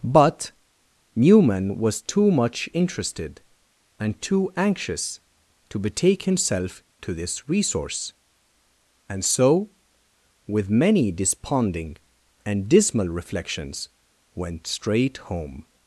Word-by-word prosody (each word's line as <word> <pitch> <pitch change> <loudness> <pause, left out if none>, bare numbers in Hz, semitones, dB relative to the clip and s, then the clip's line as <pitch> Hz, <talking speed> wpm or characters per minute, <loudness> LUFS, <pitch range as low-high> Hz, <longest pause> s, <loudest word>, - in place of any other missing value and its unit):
But, - - +4 0.6
Newman 115 - +6
was 110 -1 -1
too 205 - +3
much 120 -8 0
interested, 170 - -4 0.6
and 110 -1 -4
too 195 -1 0
anxious, 195 +1 -2 0.5
to - - -7
betake 175 - +1
himself 185 - -1 0.2
to - - -7
this 90 - -6
resource, 190 +3 -2 1.0
and 95 -1 -6
so, 155 +11 +4 0.8
with 105 -1 -2
many 120 - +4
desponding 95 - -1 0.5
and 100 -1 -4
dismal 125 - +5
reflections, 85 -4 -7 0.5
went 85 -2 -9
straight 120 +5 -1
home. 75 -6 -9
110 Hz, 100 wpm, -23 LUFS, -, 1.0 s, Newman